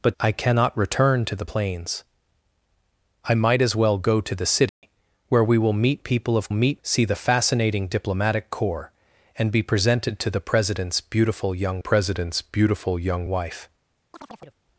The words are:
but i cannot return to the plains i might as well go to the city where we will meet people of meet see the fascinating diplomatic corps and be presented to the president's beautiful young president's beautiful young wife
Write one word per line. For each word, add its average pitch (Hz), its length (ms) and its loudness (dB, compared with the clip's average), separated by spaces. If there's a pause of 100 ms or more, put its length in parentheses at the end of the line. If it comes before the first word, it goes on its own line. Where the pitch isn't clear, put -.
but 120 180 0
i 110 120 2
cannot 120 440 0
return 123 500 0
to 107 100 -6
the 90 100 -8
plains 92 640 -6 (1200)
i 120 100 2
might 117 260 4
as 117 140 2
well 107 240 2
go 110 220 2
to - 140 -6
the 90 120 -4
city - 420 0 (400)
where 117 160 4
we 117 140 4
will 110 140 2
meet 123 300 0
people 117 340 0
of 104 140 -2
meet 120 320 0
see - 220 0
the 101 120 0
fascinating 113 720 0
diplomatic 104 600 -2
corps 87 420 -6 (440)
and 110 140 0
be 107 120 0
presented 110 580 0
to 107 100 -2
the 98 100 -2
president's 95 600 -2
beautiful 110 540 0
young 92 300 -4
president's 90 640 -2
beautiful 101 560 0
young 90 320 -4
wife 90 400 -6 (1080)